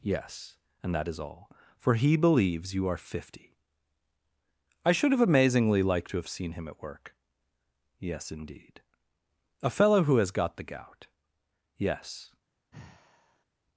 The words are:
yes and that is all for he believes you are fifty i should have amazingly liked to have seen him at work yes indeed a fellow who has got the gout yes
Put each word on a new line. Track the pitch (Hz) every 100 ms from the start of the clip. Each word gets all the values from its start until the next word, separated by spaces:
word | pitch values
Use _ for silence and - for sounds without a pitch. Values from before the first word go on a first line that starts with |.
yes | 101 82 - - - _ _ _
and | 92
that | 80 80
is | 80
all | 73 85 101 - _ _
for | -
he | 113 143 156
believes | 170 151 92 82 92
you | 95 92
are | 85
fifty | - 85 - - _ _ _ _ _ _ _ _ _ _ _ _ _ _
i | -
should | 175 294
have | 254
amazingly | 226 143 131 123 110 101
liked | 95 87 -
to | 90
have | -
seen | - 87
him | 82 80
at | -
work | 76 69 - _ _ _ _ _ _ _ _ _
yes | 90 76 -
indeed | 80 76 71 - - _ _ _ _ _ _ _ _
a | 135
fellow | - 208 208
who | 147 127
has | 95
got | - 85 -
the |
gout | 80 69 - _ - _ _ _ _ _ _ _
yes | 98 73 - - - _ _ _ _ - - - _ _ _ _ _ _ _